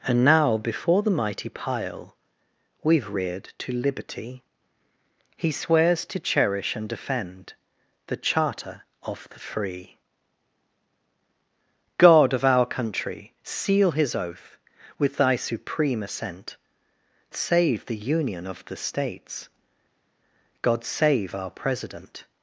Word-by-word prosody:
And 125 -1 +4
now, 150 -6 +6
before 120 - +1
the 205 -5 +1
mighty 105 -7 -3
pile - - -6 0.7
We've 155 -8 +3
reared 95 -2 -5
to - - -5
Liberty, 125 -1 -5 0.9
He 165 - 0
swears 165 +3 +3
to 190 - -6
cherish 100 - +1
and 110 0 -6
defend 95 -9 -6 0.5
The - - -4
charter - - -1 0.2
of - - -8
the - - -17
free! 90 -3 -7 2.0
God 165 -5 +9
of 130 - -1
our 130 -2 +5
country! 115 -4 -5
seal 195 -2 +2
his 150 -5 0
oath 85 0 -7 0.4
With 140 -1 0
Thy 130 0 +4
supreme 120 +2 -2
assent. 100 -2 -8 0.8
Save 170 -10 +1
the 115 -3 -5
Union 120 - -2
of 95 -2 -9
the - - -9
States! - - -5 1.1
God 115 -1 +1
save 130 - +1
our 95 -2 -6
President! 130 +5 -6
125 Hz, 110 wpm, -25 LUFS, 105-155 Hz, 2.0 s, God